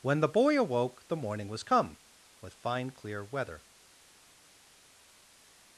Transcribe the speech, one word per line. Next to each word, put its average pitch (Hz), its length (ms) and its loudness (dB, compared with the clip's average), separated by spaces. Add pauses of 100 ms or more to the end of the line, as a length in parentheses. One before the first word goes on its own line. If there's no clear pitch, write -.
When 139 180 2
the 156 80 4
boy 269 320 4
awoke 127 500 0
the 170 60 0
morning 107 320 -4
was 107 140 -8
come, 123 380 2 (420)
with 92 140 -16
fine, 127 340 -4
clear 104 340 -10
weather. 107 420 -8 (2250)